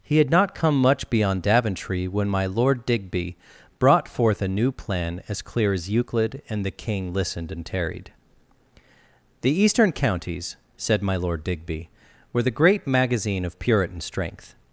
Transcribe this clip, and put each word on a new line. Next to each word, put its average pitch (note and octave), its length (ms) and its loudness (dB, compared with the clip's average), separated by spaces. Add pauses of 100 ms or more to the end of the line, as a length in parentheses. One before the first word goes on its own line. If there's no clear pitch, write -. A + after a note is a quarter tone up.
He D3+ 140 0
had D3 120 4
not F3+ 260 2
come D#3 220 2
much C3 320 2
beyond G2 320 2
Daventry G2+ 640 0
when G2+ 220 -2
my F#2+ 160 0
Lord A#2+ 400 0
Digby F#2+ 520 -4 (400)
brought C#3+ 300 4
forth A2 340 0
a F#2+ 60 0
new G#2+ 240 0
plan F2 560 -4
as - 140 -6
clear G#2 300 -2
as F2+ 160 -4
Euclid A2+ 600 -2
and G#2 160 -4
the F#2+ 60 -2
King F#2+ 420 -6
listened F2 380 -2
and E2 140 -8
tarried. F2+ 460 -6 (1300)
The B2 80 2
Eastern G3 420 4
Counties, F2+ 640 -4 (200)
said G#2+ 260 0
my G2 140 0
Lord E2+ 300 -2
Digby, E2 440 -6 (440)
were A#2+ 100 0
the B2 80 0
great E3+ 360 2
magazine A#2 580 0
of F2 140 -6
Puritan F#2 420 0
strength. - 540 -8 (180)